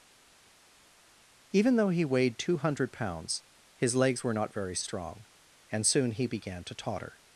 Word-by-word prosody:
Even 225 +6 +6
though 210 -3 +4
he 170 -1 +2
weighed 130 -4 +2
two 175 0 +1
hundred 140 -4 -1
pounds 90 -9 -4 0.3
his 130 -1 +1
legs 130 -1 +3
were 120 -3 -1
not 105 0 -2
very 95 -4 -6
strong, - - -5 0.4
and 110 0 0
soon 125 +3 +5
he 125 +3 -1
began 100 -6 -7
to - - -10
totter. - - -8
125 Hz, 155 wpm, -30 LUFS, 105-145 Hz, 0.4 s, Even